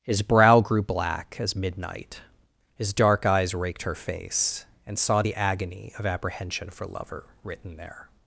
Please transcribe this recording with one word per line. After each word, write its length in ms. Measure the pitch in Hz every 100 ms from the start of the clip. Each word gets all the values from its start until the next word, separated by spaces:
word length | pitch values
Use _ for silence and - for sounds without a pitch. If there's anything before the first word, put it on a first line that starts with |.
His 180 | - 104
brow 400 | 107 113 110 117
grew 200 | 104 107
black 560 | 101 90 85 82 - -
as 160 | 110
midnight; 640 | 98 92 92 87 - - - - _ _ _ _ _
his 180 | 104
dark 320 | 101 107 104 104
eyes 280 | 95 92
raked 280 | 90 90 -
her 120 | 92
face, 720 | 82 - 87 90 - - - - _ -
and 120 | 104
saw 240 | - 107
the 140 | 104
agony 580 | 104 98 95 92 95 107 -
of 80 | 104
apprehension 640 | 90 92 - 92 - -
for 160 | - 92
lover 400 | 92 - - - _
written 340 | - - 92 80
there. 320 | 85 - - _